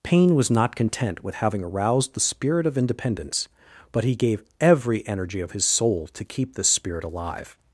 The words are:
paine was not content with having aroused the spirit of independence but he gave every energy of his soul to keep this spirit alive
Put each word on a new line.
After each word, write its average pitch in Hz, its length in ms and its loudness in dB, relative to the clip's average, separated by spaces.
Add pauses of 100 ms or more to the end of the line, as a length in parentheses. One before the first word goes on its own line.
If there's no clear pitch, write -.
paine 180 320 6
was 131 140 4
not 117 260 2
content 107 480 -2
with 95 120 -8
having 107 300 -2
aroused 101 500 0
the - 80 -4
spirit 160 440 -2
of 139 120 0
independence 120 720 -4 (420)
but 113 140 0
he 127 100 0
gave 110 280 0 (180)
every 123 460 4
energy 95 340 -4
of 85 120 -8
his 101 140 -4
soul 98 480 0
to 107 120 -12
keep - 320 -6
this 98 120 -2
spirit 85 360 -2
alive 85 520 -8 (180)